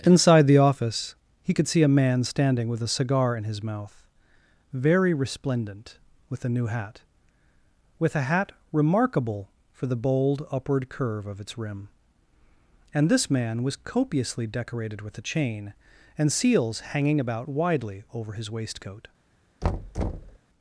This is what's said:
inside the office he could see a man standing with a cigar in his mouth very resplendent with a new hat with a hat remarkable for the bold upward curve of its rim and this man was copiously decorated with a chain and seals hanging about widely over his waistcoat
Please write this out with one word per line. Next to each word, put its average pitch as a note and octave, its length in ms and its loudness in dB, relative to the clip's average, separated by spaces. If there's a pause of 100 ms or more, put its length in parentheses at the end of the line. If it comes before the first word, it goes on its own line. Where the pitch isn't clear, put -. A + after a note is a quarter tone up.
inside E3 440 8
the C#3 100 8
office C#3 580 2 (280)
he F#3 100 -2
could E3 140 0
see E3 160 2
a C#3 140 6
man B2+ 260 2
standing B2+ 440 0
with A#2 140 -4
a A#2 60 -4
cigar B2+ 480 0
in A2 80 -8
his G#2+ 180 -6
mouth G#2 400 -10 (720)
very E3+ 400 2
resplendent A#2+ 880 -4 (280)
with - 160 -8
a B2+ 60 -2
new A#2+ 180 0
hat G#2+ 340 -8 (1000)
with D#3+ 160 0
a D3+ 80 -2
hat E3+ 280 0 (200)
remarkable D3+ 760 0 (220)
for - 140 -8
the B2 100 -2
bold C3+ 560 0
upward C3+ 380 -2
curve G#2+ 380 -4
of G2+ 120 -10
its G#2 160 -14
rim G#2 340 -8 (1000)
and D3+ 180 2
this - 200 2
man A#2 320 0
was C3 140 -4
copiously C#3 720 -4
decorated A2 540 -8
with G#2 180 -12
a G#2+ 80 -12
chain A2 440 -4 (460)
and D3+ 160 2
seals D3 460 2
hanging D3 400 0
about A#2+ 280 -4
widely C3+ 640 -2
over A2 220 -8
his G#2 160 -8
waistcoat A2 580 -10 (1500)